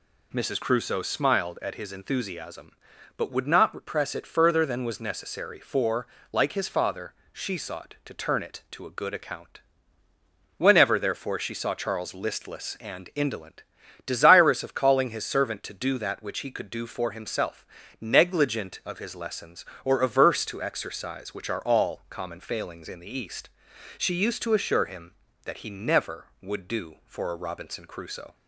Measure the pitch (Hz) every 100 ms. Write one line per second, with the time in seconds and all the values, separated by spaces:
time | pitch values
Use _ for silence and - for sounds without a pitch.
0 | _ _ _ 127 - 101 - 123 - 98
1 | - - 143 113 87 87 98 - 104 95
2 | - 131 104 82 82 82 78 _ _ -
3 | - - 117 127 127 170 214 156 - 156
4 | 143 127 - - 165 160 151 123 120 107
5 | 113 - - - 85 87 - 135 117 113
6 | 120 - _ 110 143 196 185 160 113 90
7 | 87 _ _ - - 185 - 85 - -
8 | - - - 131 85 - _ - 85 82
9 | 98 98 - 85 85 - _ _ _ _
10 | _ _ _ _ _ _ 175 190 127 107
11 | 98 90 104 98 - 110 110 92 - 95
12 | 90 92 107 - - 82 - - 110 92
13 | 92 - 147 104 80 - - _ - -
14 | - 123 151 180 156 127 120 - 135 135
15 | 131 110 - 139 123 107 - 98 131 131
16 | 104 98 104 - - - 104 117 117 -
17 | 117 107 107 - 120 - _ - - _
18 | 113 135 180 180 143 113 95 - 104 98
19 | 98 92 85 - 85 85 - - 135 131
20 | 123 127 160 151 - - 101 - - -
21 | 87 82 - 98 - 92 - 117 92 80
22 | _ - 90 85 - 113 95 85 90 90
23 | 90 131 92 - - _ _ - - -
24 | - 175 214 - 226 214 - 120 92 92
25 | 82 _ _ _ - 80 113 98 117 160
26 | - 82 - _ 92 101 92 113 82 78
27 | _ - 92 85 85 87 85 - 85 -
28 | 90 - - _